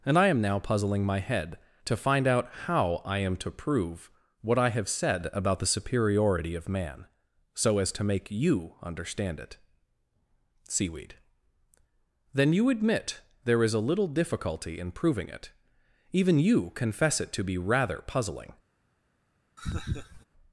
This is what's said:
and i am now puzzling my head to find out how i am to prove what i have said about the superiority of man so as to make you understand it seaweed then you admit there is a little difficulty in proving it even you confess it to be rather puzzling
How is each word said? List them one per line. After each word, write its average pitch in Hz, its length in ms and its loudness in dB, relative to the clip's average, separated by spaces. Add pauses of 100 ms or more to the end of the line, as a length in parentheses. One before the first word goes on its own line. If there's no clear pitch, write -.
and 143 120 4
i 190 100 6
am 143 140 4
now 101 180 2
puzzling 101 460 0
my 98 140 0
head 87 380 -4 (280)
to 113 120 0
find 135 300 2
out 123 220 2 (160)
how 101 400 2
i 98 140 -2
am 95 180 0
to 90 140 -8
prove 90 580 -2 (320)
what 113 160 0
i 123 120 2
have 110 200 -2
said 92 440 -2
about 98 260 0
the - 60 -2
superiority 101 880 2
of 82 140 -8
man 87 380 -6 (460)
so 107 240 2
as 95 140 2
to - 120 -6
make 101 280 -2
you 104 500 0
understand 85 580 -6
it - 180 -16 (1080)
seaweed - 480 -4 (1160)
then 143 200 4
you 220 160 4
admit 220 500 0 (240)
there 117 200 4
is 110 100 2
a 110 140 0
little 185 200 0
difficulty 92 720 -4
in 90 120 -6
proving 127 360 0
it - 240 -16 (600)
even 180 280 4
you 165 320 4
confess 123 500 0
it 85 120 -6
to 104 100 -4
be 92 140 -2
rather 113 420 0
puzzling 87 540 -6 (2000)